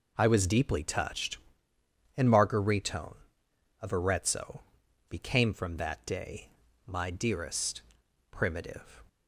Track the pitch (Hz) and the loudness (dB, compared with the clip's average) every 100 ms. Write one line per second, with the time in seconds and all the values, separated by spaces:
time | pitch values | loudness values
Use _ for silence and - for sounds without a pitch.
0 | _ - 110 113 92 110 139 85 76 - | _ 2 4 4 4 2 2 -2 -2 -4
1 | 69 - - - _ _ _ _ _ _ | -4 -6 -8 -10 _ _ _ _ _ _
2 | _ - 127 113 104 107 101 101 - 82 | _ 2 6 8 6 2 2 0 -2 -8
3 | - - _ _ _ _ _ _ 101 95 | -10 -18 _ _ _ _ _ _ -4 0
4 | 92 92 - - - - _ _ _ _ | 2 0 0 -4 -8 -16 _ _ _ _
5 | _ - - 127 113 92 90 82 82 76 | _ -12 0 2 2 0 -6 -4 -6 -6
6 | - 92 - - - _ _ _ - 92 | -6 -6 -6 -12 -16 _ _ _ -8 -6
7 | 90 90 117 90 76 - - - - _ | -4 -2 -2 -2 -4 -4 -6 -8 -18 _
8 | _ _ _ - 101 82 - - - - | _ _ _ -2 -2 -2 -8 -14 -16 -20
9 | - _ | -20 _